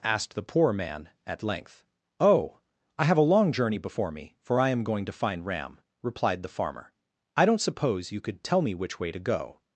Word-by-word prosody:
asked 110 Hz, -1 st, 0 dB
the 105 Hz, -, -5 dB
poor 160 Hz, -6 st, +3 dB
man, 80 Hz, -6 st, -6 dB, 0.2 s
at -, -, -8 dB
length. -, -, -6 dB, 0.3 s
"Oh, -, -, +5 dB, 0.4 s
I 155 Hz, -, +2 dB
have 185 Hz, +2 st, +5 dB
a -, -, +8 dB
long 185 Hz, +4 st, +6 dB
journey 120 Hz, -5 st, 0 dB
before 95 Hz, -2 st, -4 dB
me, 75 Hz, 0 st, -14 dB
for 125 Hz, -, +1 dB
I 130 Hz, +1 st, +4 dB
am 120 Hz, -3 st, 0 dB
going 105 Hz, -2 st, -2 dB
to -, -, -6 dB
find 100 Hz, -7 st, -3 dB
Ram!" 95 Hz, -5 st, -6 dB, 0.2 s
replied 90 Hz, 0 st, -2 dB
the 95 Hz, -, -8 dB
farmer. -, -, -6 dB, 0.5 s
"I -, -, +8 dB
don't 225 Hz, -2 st, +4 dB
suppose 145 Hz, -, -1 dB
you 105 Hz, -, -6 dB
could 95 Hz, -5 st, -9 dB
tell 185 Hz, +1 st, +3 dB
me 105 Hz, -, -1 dB
which 90 Hz, +1 st, -7 dB
way 85 Hz, -2 st, -4 dB
to 95 Hz, -, -9 dB
go?" 90 Hz, -, -4 dB
110 Hz, 215 wpm, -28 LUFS, 90-145 Hz, 0.5 s, a